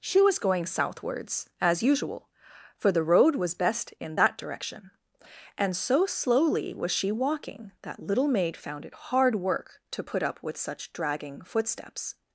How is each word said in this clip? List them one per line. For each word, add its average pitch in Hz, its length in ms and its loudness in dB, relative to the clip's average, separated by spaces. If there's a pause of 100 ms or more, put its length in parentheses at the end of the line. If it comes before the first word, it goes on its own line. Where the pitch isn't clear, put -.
She - 160 2
was 392 200 6
going 185 260 0
southwards - 800 -4 (140)
as 175 220 2
usual, 233 440 0 (480)
for - 160 2
the 165 120 2
road 208 320 6
was 180 180 -2
best - 460 -2
in 160 180 -6
that 208 240 2
direction, - 540 -10 (680)
and 190 180 0
so 320 300 2
slowly 262 680 0
was 185 200 -4
she - 180 -2
walking 233 640 -4 (100)
that - 160 -10
Little 202 300 0
Maid 180 280 2
found 147 300 -10
it - 80 -16
hard 254 400 2
work 185 460 -2 (100)
to - 140 -6
put 190 200 -4
up 147 200 -4
with - 160 -6
such - 340 -8
dragging 147 480 -4
footsteps. - 760 -6 (180)